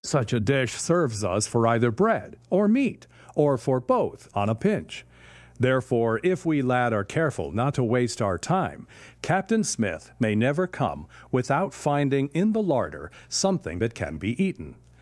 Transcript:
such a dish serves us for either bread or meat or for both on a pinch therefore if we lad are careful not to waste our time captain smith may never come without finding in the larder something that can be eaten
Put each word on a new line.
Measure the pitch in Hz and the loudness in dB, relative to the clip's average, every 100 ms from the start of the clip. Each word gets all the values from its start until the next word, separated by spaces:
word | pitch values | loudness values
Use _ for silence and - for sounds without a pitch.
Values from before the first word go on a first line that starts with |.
such | - 143 113 | 0 -2 0
a | 120 | 0
dish | 95 139 123 | 2 2 0
serves | - - 175 143 107 | -4 0 2 2 -2
us | 101 98 | -2 0
for | - 117 113 | 0 2 2
either | 117 120 | 4 2
bread | 110 214 170 - - _ | 2 0 0 -4 -18 _
or | 180 208 | 2 4
meat | 240 262 - - - - | 4 0 -4 -18 -20 -6
or | - 147 131 | 0 2 2
for | - 127 | 0 0
both | - 247 120 - - | 2 0 0 -6 -6
on | 101 101 | -2 0
a | |
pinch | 113 202 196 78 - - - - - - - | 0 0 -2 -6 -16 -18 -20 -20 -20 -20 -2
therefore | 131 131 - 120 117 113 | 2 2 0 0 2 2
if | 180 185 165 | 0 0 0
we | 151 | 0
lad | 127 123 120 | 2 2 2
are | 107 | 0
careful | 98 156 160 - 73 | -2 -2 -2 -2 -4
not | 95 135 | -2 0
to | 139 | 0
waste | 117 123 120 - | 0 2 0 -2
our | 104 87 | -2 -2
time | - 185 104 - - - - - | 0 -2 -2 -8 -18 -20 -20 -10
captain | - 180 196 226 | -2 -2 2 0
smith | 202 - 104 80 - - | 0 -2 -2 -2 -12 -2
may | 110 104 | 0 2
never | 123 147 180 | 2 0 -4
come | - 113 73 78 - - | -2 -4 -4 -14 -20 -2
without | 127 120 147 190 | -2 2 0 0
finding | - 151 143 139 139 139 | -2 0 2 2 0 0
in | 156 214 | 0 0
the | 220 | 2
larder | 196 131 85 73 76 - - | 0 0 -2 -8 -14 -16 -8
something | - 190 180 - 85 | -2 0 0 -4 -4
that | 113 - | -4 -2
can | 76 78 | -6 -4
be | 95 120 | -4 0
eaten | 190 - 73 62 - - | -2 -2 -14 -16 -20 -20